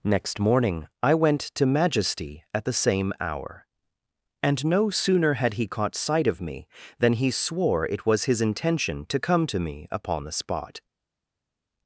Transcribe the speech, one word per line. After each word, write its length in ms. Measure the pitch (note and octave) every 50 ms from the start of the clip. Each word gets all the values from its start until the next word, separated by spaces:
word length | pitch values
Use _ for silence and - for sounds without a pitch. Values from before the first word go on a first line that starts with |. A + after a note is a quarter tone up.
| -
Next 360 | G#2 G#2 F#2 - - - -
morning 480 | G2+ G#2+ A#2+ C3 B2 G#2 F2 D#2+ D#2 - _ _ -
I 100 | B2+ D#3+
went 280 | D#3+ D#3+ D#3 D3+ C#3+ - - _
to 100 | - C#3+
Majesty 800 | C3 C3+ D3 E3+ F3 - A2+ F#2 - - - E2 D2 D2 D#2 _ _ -
at 120 | G#2+ -
the 100 | B2+ B2
same 400 | - - A#2+ G2 F#2+ F#2+ G2 - _
hour; 480 | F2+ E2 D2+ C#2+ C2+ - - - _ _ _ _ _ _ _ _ _ _ _ _ _ _ _ _
and 240 | - C#3+ C#3+ C3 C#3
no 240 | D#3 F3 G3 A3 G#3+
sooner 440 | F#3 - - F#3+ F#3 F3+ E3 D3+ C#3+
had 200 | G#2+ B2 A#2 G#2+
he 120 | A2 A#2
caught 280 | - - A#2 G#2+ - -
sight 320 | - - - D3+ E3 D3+
of 140 | A#2+ F2 -
me, 260 | F2+ D#2+ C2+ C2 - _ _ - - - _ _
than 160 | A#2+ A#2 A#2+
he 160 | A2 C3 C3
swore 540 | A#2 - - - E3 F3 F#3 C3+ F#2+ D#2+ D#2+
it 200 | - - - -
was 200 | A2 A2 G#2 -
his 160 | - B2 G#2
intention 640 | A2+ A2 G#2 - - E3 E3+ D#3 - - D#2 C#2+ D2
to 120 | _ - C3
come 260 | - - F3 E3+ E3
to 120 | - - F#2
me 280 | F2 D#2 C#2+ D2 D#2+ -
upon 340 | - - - - E2 D2+ C#2+
the 80 | D2+
spot. 500 | D2+ - - - F#2 D#2 C2+ - _ - _ _ _ _ _ _ _ _ _ _ _ _ _ _ _ _ _ _ _ _ _